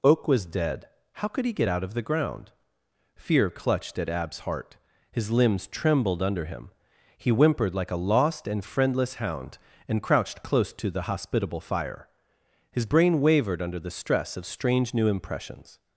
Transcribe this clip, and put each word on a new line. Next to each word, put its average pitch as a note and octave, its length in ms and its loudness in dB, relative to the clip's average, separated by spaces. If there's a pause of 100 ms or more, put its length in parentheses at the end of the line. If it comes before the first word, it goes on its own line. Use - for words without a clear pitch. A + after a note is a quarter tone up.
Oak D#3 240 6
was A2+ 200 2
dead. E2 400 -4 (260)
How - 140 -6
could A#3 180 -4
he A#3+ 80 -2
get A#2+ 160 0
out F2+ 160 -2
of F#2+ 100 -8
the A#2 80 -2
ground? A2 500 -4 (640)
Fear A#2+ 340 2
clutched - 480 -2
at E2+ 100 -2
Ab's E2+ 320 -4
heart, - 380 -8 (340)
his A2 220 -4
limbs A2+ 340 4
trembled G#2+ 560 0
under F#2+ 220 -2
him. C#2 260 -10 (460)
He - 140 -2
whimpered A#2+ 440 4
like F#2 160 -2
a F2+ 60 -2
lost A2 500 2
and G#2 180 -4
friendless C3 520 0
hound D2 420 -6 (300)
and A2 120 0
crouched - 440 0
close A#2+ 300 2
to G2 180 -4
the F2 100 -4
hospitable F#2+ 580 -4
fire. D#2 480 -6 (600)
His A#2 160 -2
brain E3 340 4
wavered C3+ 400 2
under F2 200 -4
the F2 100 -6
stress - 460 -2
of F2+ 100 -10
strange B2+ 480 0
new A2 140 4
impressions. - 720 -6 (160)